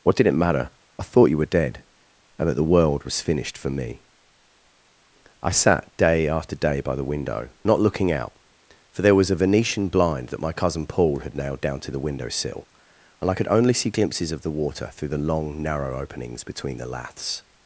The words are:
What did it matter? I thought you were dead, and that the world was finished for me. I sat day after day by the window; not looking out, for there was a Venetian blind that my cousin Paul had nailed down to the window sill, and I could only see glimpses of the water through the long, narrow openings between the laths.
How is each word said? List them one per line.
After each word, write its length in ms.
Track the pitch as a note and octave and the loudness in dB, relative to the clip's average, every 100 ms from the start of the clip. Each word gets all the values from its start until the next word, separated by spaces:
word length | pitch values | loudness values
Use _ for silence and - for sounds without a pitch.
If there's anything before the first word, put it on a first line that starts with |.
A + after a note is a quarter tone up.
What 120 | E2+ | 2
did 100 | F2 | 4
it 80 | G#2+ | 4
matter? 380 | C#2+ E2+ C#2+ B1 _ _ - | 4 2 2 -2 _ _ -14
I 60 | |
thought 300 | - B2 E2 | 0 6 6
you 80 | D2+ | 4
were 200 | D2+ F2 | 2 2
dead, 240 | D2 - _ _ _ _ _ - | 0 -4 _ _ _ _ _ -4
and 100 | D#2+ | -2
that 60 | |
the 160 | B1+ D#2 | 0 4
world 320 | F2 D#2+ C#2+ | 4 4 0
was 180 | C2+ - | -6 -6
finished 360 | - D2+ - - | -2 -2 -4 -8
for 140 | C#2 | -6
me. 320 | C2+ A#1+ - _ _ _ _ _ _ _ _ _ _ _ _ _ _ | -6 -8 -12 _ _ _ _ _ _ _ _ _ _ _ _ _ _
I 80 | D#2 | -2
sat 460 | - A#2+ E2 - - | 2 4 4 0 2
day 320 | F2 E2 D2+ | 4 4 2
after 260 | D#2+ - | -2 -4
day 260 | D#2+ D#2 C#2 | -2 -2 -2
by 140 | C2+ | -4
the 140 | C2 C2+ | -4 -4
window; 400 | D2 B1+ G#1+ A#1+ _ | -4 -4 -8 -10 _
not 160 | G2+ G#2 | 2 4
looking 320 | G#2 - F#2+ | 2 2 0
out, 220 | D2 A1 _ _ _ _ - _ | 0 -4 _ _ _ _ -20 _
for 100 | - | 2
there 120 | G2+ | 6
was 140 | G2 F#2 | 6 4
a 60 | |
Venetian 540 | F2 F#2+ G#2 A#2 - G2 | 2 4 4 2 -4 0
blind 400 | F#2 E2+ C#2+ B1 | 2 2 0 -6
that 140 | - | -6
my 100 | D#2+ | -6
cousin 340 | - F2+ D#2+ D2+ | -2 -2 -2 -4
Paul 320 | - E2 C#2 | 2 2 2
had 140 | D2 | -6
nailed 260 | C#2+ C#2 C2 | -8 -6 -4
down 200 | D2 C2+ | -6 -6
to 100 | - | -8
the 80 | C2+ | -6
window 300 | D2 C2+ A#1+ | -6 -6 -8
sill, 400 | - - - - _ _ _ _ _ | -6 -8 -10 -16 _ _ _ _ _
and 80 | F2+ | -2
I 60 | |
could 160 | F#2 G#2+ | -2 2
only 240 | G#2+ B2 | 4 4
see 160 | A#2+ A2+ | 2 -2
glimpses 440 | G#2+ F#2 - E2 | 0 0 -2 -6
of 100 | D#2 | -4
the 80 | E2 | -4
water 400 | D2+ D2 - A#1+ | -2 -4 -4 -12
through 160 | - D2 | -8 -6
the 160 | D2 | -2
long, 380 | D2 D#2+ D#2 D2+ | -2 -2 -4 -6
narrow 360 | D#2 D2 C2+ B1+ | -4 -4 -4 -6
openings 460 | C#2 B1 A#1+ A#1+ | -8 -10 -10 -12
between 320 | - - C#2 B1 | -12 -10 -8 -8
the 100 | B1 | -10
laths. 580 | B1 B1 - - - _ _ | -10 -12 -12 -10 -10 _ _